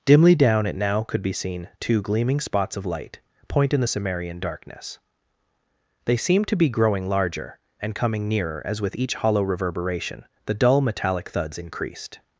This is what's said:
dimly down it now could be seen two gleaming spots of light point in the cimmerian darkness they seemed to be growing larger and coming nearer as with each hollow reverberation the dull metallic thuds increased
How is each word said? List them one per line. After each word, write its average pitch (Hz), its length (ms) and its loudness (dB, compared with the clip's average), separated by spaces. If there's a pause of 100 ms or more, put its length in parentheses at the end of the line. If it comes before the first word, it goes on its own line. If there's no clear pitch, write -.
dimly 160 300 8
down 110 300 4
it 82 100 -4
now 101 280 0
could 110 180 -4
be 95 120 -2
seen 90 360 -6 (100)
two 110 220 2
gleaming 117 380 0
spots - 360 -2
of 98 100 -6
light 85 340 -6 (280)
point 143 260 2
in 135 60 2
the 120 80 0
cimmerian 87 540 -4
darkness - 600 -10 (1040)
they 123 100 4
seemed 190 320 2
to 208 80 2
be 165 140 4
growing 107 380 2
larger 95 500 -2 (220)
and 107 160 -6
coming 107 320 -2
nearer 85 360 -2
as 104 160 -4
with 98 160 -2
each 127 200 -4
hollow 107 260 2
reverberation 90 840 -2 (220)
the 110 80 -2
dull 127 260 4
metallic 95 500 -2
thuds 78 280 -4
increased - 640 -10 (200)